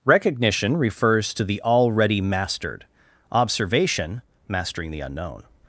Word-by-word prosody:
Recognition 135 - +3
refers 110 - +1
to 115 - -2
the 100 +1 -4
already 110 -3 +3
mastered; 95 -2 -4 0.4
observation 105 +10 0 0.3
mastering 85 -4 -5
the 75 -1 -9
unknown. 70 +1 -10
105 Hz, 105 wpm, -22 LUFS, 95-115 Hz, 0.4 s, Recognition